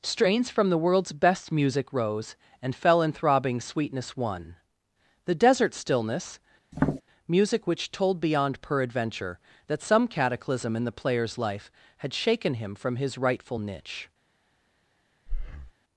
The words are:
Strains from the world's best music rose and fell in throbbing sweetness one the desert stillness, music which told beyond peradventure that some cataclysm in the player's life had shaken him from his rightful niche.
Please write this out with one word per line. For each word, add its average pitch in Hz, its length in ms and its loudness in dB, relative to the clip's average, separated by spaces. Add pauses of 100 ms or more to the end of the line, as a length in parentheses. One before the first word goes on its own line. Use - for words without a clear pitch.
Strains 226 460 2
from 202 220 2
the 165 80 4
world's 180 340 2
best 175 380 2
music 139 420 2
rose 110 420 -2 (240)
and 127 160 -4
fell 170 280 6
in 156 80 2
throbbing 135 500 2
sweetness - 560 -6
one 90 380 -4 (720)
the 180 100 0
desert 233 400 4
stillness, 123 640 -2 (880)
music 196 400 2
which - 240 -4
told 190 280 0
beyond 143 400 0
peradventure 117 800 -4 (300)
that 151 140 -4
some 226 260 2
cataclysm 123 680 -2
in 117 100 -2
the 117 120 -6
player's 120 400 -2
life 104 320 -4 (280)
had 135 140 -6
shaken 220 420 0
him 107 200 -6
from 123 220 -4
his 135 200 -4
rightful 127 440 -2
niche. 101 500 -10 (1900)